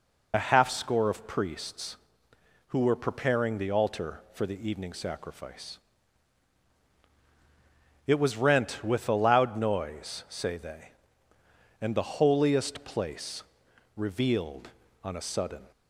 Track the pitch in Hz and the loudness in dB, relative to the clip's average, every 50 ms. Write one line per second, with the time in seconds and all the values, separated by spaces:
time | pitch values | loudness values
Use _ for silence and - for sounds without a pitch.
0 | _ _ _ _ _ _ - 107 - - 139 131 127 - - - - - 123 113 | _ _ _ _ _ _ -2 -2 2 6 8 8 8 6 0 -8 -2 0 2 2
1 | 110 107 101 - - - - - 98 85 76 - - - - - - - - _ | 4 2 0 -2 -8 -6 -2 -2 -2 -2 -4 -10 -12 -12 -12 -12 -12 -12 -12 _
2 | _ _ _ _ _ _ - _ _ _ _ _ _ _ - 135 123 123 117 - | _ _ _ _ _ _ -20 _ _ _ _ _ _ _ 0 2 4 4 2 2
3 | - 131 - - - 135 123 117 117 113 110 101 98 98 101 107 107 104 - - | 0 -4 -2 0 0 2 2 2 0 0 -2 -2 -2 0 2 2 2 2 0 -6
4 | 87 78 78 - - - - - 113 92 98 92 110 110 104 98 92 90 87 - | -8 -8 -8 -12 -20 -20 -4 -4 -4 -4 -4 -6 -4 -6 -4 -4 -6 -10 -10 -8
5 | - 92 78 - - 85 - - - 65 65 - - - - - _ _ _ _ | -6 -6 -8 -8 -10 -14 -14 -12 -16 -16 -14 -16 -16 -16 -16 -18 _ _ _ _
6 | _ _ _ _ _ _ _ _ _ _ _ _ _ _ _ _ _ _ _ _ | _ _ _ _ _ _ _ _ _ _ _ _ _ _ _ _ _ _ _ _
7 | _ _ _ _ _ _ _ _ _ _ _ _ _ _ _ _ _ _ _ _ | _ _ _ _ _ _ _ _ _ _ _ _ _ _ _ _ _ _ _ _
8 | _ - 147 147 143 135 110 110 127 143 143 135 110 - - - - 110 123 117 | _ 2 4 4 4 0 2 2 4 4 6 4 2 0 -8 -8 -2 0 0 0
9 | - - 110 104 107 117 120 127 127 120 104 110 113 107 104 90 80 76 76 73 | 2 0 2 4 6 6 6 6 6 4 0 -2 0 0 0 0 -2 -6 -10 -12
10 | - - - - - _ - - - 92 87 82 82 80 78 78 - - _ _ | -14 -12 -14 -14 -14 _ -10 -4 -4 -4 -4 -4 -10 -12 -14 -14 -18 -20 _ _
11 | _ _ _ _ _ _ _ _ _ _ _ _ _ _ _ _ 113 113 110 104 | _ _ _ _ _ _ _ _ _ _ _ _ _ _ _ _ -4 -2 0 -2
12 | 95 - - - 151 143 143 143 147 143 143 135 123 - - - - - - 117 | -2 -2 0 2 4 4 6 4 4 4 4 2 0 -2 -10 -12 -16 -6 -4 -4
13 | 92 78 71 - - - - - - _ _ _ _ _ _ _ _ _ _ 107 | -4 -4 -8 -10 -12 -12 -12 -14 -16 _ _ _ _ _ _ _ _ _ _ -6
14 | 107 104 90 120 127 127 120 104 85 76 69 65 - - - _ _ _ _ _ | -6 -6 -2 -2 0 2 2 0 0 -4 -12 -14 -16 -20 -20 _ _ _ _ _
15 | - 98 87 85 - - - 110 92 87 87 - - - _ _ _ | -10 -8 -8 -8 -8 -4 -2 -2 -2 -2 -6 -12 -16 -20 _ _ _